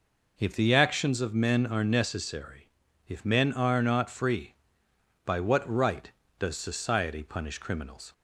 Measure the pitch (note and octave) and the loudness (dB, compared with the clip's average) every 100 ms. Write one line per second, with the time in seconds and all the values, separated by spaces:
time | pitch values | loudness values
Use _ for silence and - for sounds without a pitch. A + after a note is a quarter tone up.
0 | _ _ _ _ G2 - A2 B2+ D3 - | _ _ _ _ -4 2 4 6 4 2
1 | D3 B2 A#2+ A2 A2+ A#2+ B2 A2 G#2+ A#2+ | 0 0 0 2 2 2 2 0 2 2
2 | A2+ G2+ - D#2 D2 C#2 - _ _ _ | 2 -4 -6 -8 -10 -18 -20 _ _ _
3 | - F2 G#2 A#2 C#3 B2+ B2 B2 A#2+ A#2+ | -12 -6 0 2 2 0 0 2 2 0
4 | A#2+ - B2+ A2 - _ _ _ _ _ | -2 -2 -2 -2 -6 _ _ _ _ _
5 | _ _ - F2+ F#2+ C3+ - A#2 B2+ F2 | _ _ -4 -2 2 2 2 0 0 0
6 | - _ _ _ F#2 D#2 - - - A2+ | -12 _ _ _ -4 -4 -8 -6 -2 0
7 | E2+ D2+ D2+ F2+ D#2 - - E2+ C#2 C#2+ | 0 -6 -8 -6 -6 -8 -6 -6 -6 -14
8 | - _ | -20 _